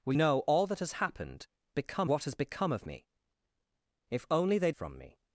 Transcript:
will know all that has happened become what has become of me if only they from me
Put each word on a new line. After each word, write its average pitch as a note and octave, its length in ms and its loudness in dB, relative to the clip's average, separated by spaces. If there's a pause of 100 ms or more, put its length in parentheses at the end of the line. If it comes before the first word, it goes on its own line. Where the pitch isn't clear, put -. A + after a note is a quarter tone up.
will C3+ 120 2
know D3 240 4
all E3 280 2
that G3 120 -4
has F3+ 140 -6
happened - 540 -6 (240)
become E3 380 -2
what C#3+ 160 2
has C3+ 100 -6
become D#3+ 380 -2
of G#2 160 -4
me C#2+ 200 -12 (1040)
if B2 200 -4
only F#3 280 4
they F3 140 2
from D2 260 -10
me C2 200 -20 (160)